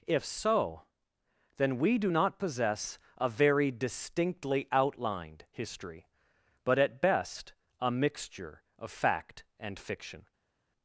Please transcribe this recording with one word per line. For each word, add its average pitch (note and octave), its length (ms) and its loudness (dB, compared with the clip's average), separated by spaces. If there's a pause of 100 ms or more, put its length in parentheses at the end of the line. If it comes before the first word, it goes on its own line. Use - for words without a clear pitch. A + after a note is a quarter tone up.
If D#3+ 180 2
so, B2+ 580 -2 (720)
then C3+ 200 2
we G3 200 4
do G3+ 140 2
not E3+ 280 2
possess A#2+ 600 -2 (200)
"a B2+ 100 0
very C#3+ 420 4
distinctly C#3 1000 -2
outlined G#2+ 800 0
history," F2+ 560 -10 (580)
but B2+ 140 4
at C3+ 220 2
best - 540 0 (260)
a B2+ 100 2
mixture B2 720 -4 (160)
of - 120 -10
fact - 540 -2 (140)
and G2+ 200 -8
fiction. - 480 -12 (580)